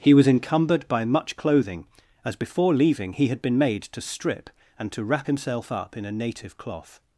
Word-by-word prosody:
He 145 Hz, -, +9 dB
was 140 Hz, -1 st, +8 dB
encumbered 155 Hz, +4 st, +3 dB
by 115 Hz, -2 st, 0 dB
much 140 Hz, +7 st, 0 dB
clothing, 125 Hz, -, +1 dB, 0.4 s
as -, -, -4 dB
before 180 Hz, 0 st, +1 dB
leaving 135 Hz, -, +2 dB
he 140 Hz, +8 st, +2 dB
had 130 Hz, +2 st, -4 dB
been 125 Hz, -1 st, 0 dB
made 115 Hz, -9 st, +1 dB
to -, -, -12 dB
strip -, -, -5 dB, 0.3 s
and 105 Hz, -2 st, -7 dB
to 115 Hz, -, -6 dB
wrap 145 Hz, +6 st, -1 dB
himself 135 Hz, -5 st, -4 dB
up -, -, -7 dB
in 105 Hz, -, -8 dB
a 100 Hz, -, -8 dB
native 115 Hz, +1 st, -7 dB
cloth. -, -, -13 dB
130 Hz, 200 wpm, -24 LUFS, 115-145 Hz, 0.4 s, He